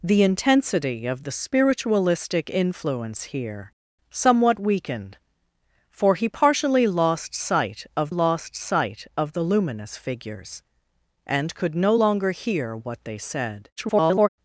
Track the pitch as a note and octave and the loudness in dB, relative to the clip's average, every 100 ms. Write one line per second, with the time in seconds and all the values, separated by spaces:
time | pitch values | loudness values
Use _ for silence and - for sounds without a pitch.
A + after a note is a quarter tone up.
0 | F3 G3+ G3 F#3 C4+ C4+ - F3+ C#3 A#2 | 4 4 4 4 4 4 4 -2 -2 -4
1 | A#2+ B2+ C#3 - - C4 C4+ C4 A#3 G#3 | -4 -4 -8 -10 -2 2 2 2 0 2
2 | F3+ E3+ - F3 - F#3+ F3+ F3+ D#3 B2+ | 2 0 0 -4 -2 -2 -2 -2 -4 -4
3 | A2+ A2 - C#3 A#2 G#2 G2 _ _ _ | -6 -10 -8 -6 -6 -8 -14 _ _ _
4 | _ - C4 A#3+ A#3 A3 G3+ G3 - A#2 | _ 2 4 6 4 2 0 -2 -2 -8
5 | G2 - _ _ _ _ _ _ _ - | -10 -18 _ _ _ _ _ _ _ 2
6 | G3+ F#3 A3+ - D4 D4 C#4+ C4 A3+ F3 | 2 4 0 4 4 4 2 2 2 2
7 | E3 E3 - - - E3+ G#2+ G#2+ - - | 2 0 -6 -10 -2 -2 -2 -8 -8 -4
8 | D3+ F3 E3 E3 - - - F3 A2+ G#2 | -4 0 0 0 -6 -14 -2 0 0 -6
9 | - - D3+ F3 E3+ G#3 F3 A2 G#2 - | -8 -4 -4 -2 0 2 0 -4 -10 -10
10 | - A#2+ G#2+ G#2 F#2 - _ _ _ _ | -8 -8 -8 -12 -14 -18 _ _ _ _
11 | _ _ - C#3 D#3+ - F3 D#3+ F#3+ A3+ | _ _ -4 -2 -2 -4 -4 0 2 4
12 | G#3+ G#3 F#3+ F3+ - F3+ A#2 A2+ A#2 A#2+ | 2 2 -2 -4 -4 -2 -2 -6 -8 -10
13 | - G#2+ - C#3 A#2 G#2 - - G#3+ G#3 | -8 -10 -8 -6 -6 -6 -14 -10 0 2
14 | D#3+ F#3 G#3 _ | 4 4 2 _